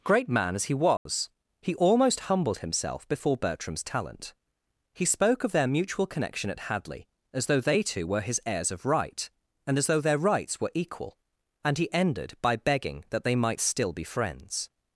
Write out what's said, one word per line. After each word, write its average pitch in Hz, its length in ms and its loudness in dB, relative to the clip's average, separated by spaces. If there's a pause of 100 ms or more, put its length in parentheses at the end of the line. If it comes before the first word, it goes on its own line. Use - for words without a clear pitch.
Great 240 240 2
man 98 280 2
as 101 100 -2
he 143 80 -2
was, - 560 0 (320)
he 175 140 -2
almost 240 560 4
humbled 160 280 2
himself - 480 -4
before 143 300 0
Bertram's 82 460 -4
talent. - 500 -8 (640)
He 180 100 -2
spoke 220 380 2
of 233 80 0
their 143 160 4
mutual 175 400 0
connection - 420 -4
at - 220 -6
Hadley 80 360 -6 (260)
as 127 120 -2
though 139 160 2
they 160 200 2
two 95 240 -4
were 98 200 0
his 113 240 -4
heirs 90 240 -2
of 92 160 -6
right, 135 420 -2 (380)
and 135 100 2
as 143 80 0
though 156 160 2
their 151 160 2
rights 156 420 0
were 107 140 -2
equal; - 460 -6 (440)
and 143 140 2
he 165 160 -2
ended 151 480 0
by 120 140 2
begging 110 540 -2
that - 160 -4
they 123 100 4
might 117 260 0
still - 320 0
be 80 120 -8
friends. - 680 -6 (260)